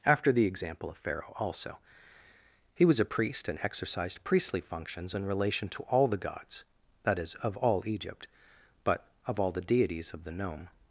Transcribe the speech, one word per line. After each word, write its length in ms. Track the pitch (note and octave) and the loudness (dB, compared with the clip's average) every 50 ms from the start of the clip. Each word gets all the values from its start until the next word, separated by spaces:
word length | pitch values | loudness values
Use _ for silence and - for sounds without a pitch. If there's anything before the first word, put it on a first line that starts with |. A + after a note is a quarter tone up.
| - | 6
After 260 | D3 D3 - - C#3+ | 4 4 4 4 4
the 140 | B2 A#2+ A2 | 6 6 4
example 440 | F#2+ F#2+ - F2+ E2 D#2+ _ E2 D#2+ | 4 2 -2 -6 -6 -6 _ -10 -10
of 80 | D#2 | -10
Pharaoh, 360 | - - E2 D2+ D2+ - - - | -8 -6 -4 -4 -4 -6 -10 -8
also, 400 | - A2 F#2+ - - - - - - _ _ - - - - - - - - - _ _ _ _ _ _ _ _ | -6 -6 -4 -4 -6 -8 -10 -12 -16 _ _ -20 -20 -20 -20 -20 -20 -20 -20 -20 _ _ _ _ _ _ _ _
he 120 | - F3 | 6 6
was 140 | E3+ D3+ G#2+ | 6 8 6
a 60 | G#2 | 4
priest, 420 | - - - A2+ A2 - - - | 2 2 -2 -2 -2 -4 -6 -6
and 120 | - E2 - | -6 -4 -2
exercised 640 | - G2 - - F#2 - - G2 F2 F2+ - - _ | -4 -4 -4 -4 -6 -4 -4 -4 -4 -4 -6 -8 _
priestly 360 | - F#3+ F#3 - - - F2+ | 2 2 4 4 2 -2 -2
functions 540 | - - F2 D#2+ E2 - - F2 F2+ F2+ - | -4 -4 -8 -8 -8 -8 -8 -8 -6 -4 -4
in 120 | G2+ G2 | -4 -2
relation 440 | G2 G2+ G2 G2+ G#2 - - G#2+ F#2+ | -2 0 0 0 0 0 -2 -4 -6
to 140 | - - - | -8 -10 -4
all 240 | - B2 B2+ C#3 | 2 4 4 6
the 100 | B2 G#2+ | 4 2
gods 460 | F2+ E2+ D#2+ - - - _ - - - _ _ _ _ _ _ _ - | -2 -2 -8 -8 -8 -12 _ -12 -14 -14 _ _ _ _ _ _ _ 0
that 160 | A2 G2 F2 | 0 0 0
is, 160 | E2 D#2+ - | -2 -6 -8
of 200 | - - A2+ F#2+ | -4 -4 -4 -2
all 260 | B2 C3 A#2+ G#2 - - | 2 2 2 2 2 0
Egypt, 420 | G#2+ G#2+ F#2+ F2+ F2+ F#2 _ - _ _ _ _ - - _ _ _ _ _ _ | -2 -4 -4 -6 -10 -12 _ -18 _ _ _ _ -20 -20 _ _ _ _ _ _
but 220 | G2+ F2 - - _ _ _ _ | 0 0 0 -2 _ _ _ _
of 120 | - G#2 G#2 | -4 0 0
all 120 | G2 F#2 | 0 0
the 100 | F2 F#2 | 0 -4
deities 520 | F2 - A#2 B2 A2+ F2+ E2+ E2 D#2+ - - | 0 2 2 2 4 2 0 -6 -8 -8 -10
of 100 | D#2+ E2 | -10 -12
the 80 | E2 | -10
nome. 380 | E2 F#2 G2 F2+ D#2 D2 E2+ F2 _ _ _ _ | -8 -6 -6 -6 -8 -10 -14 -18 _ _ _ _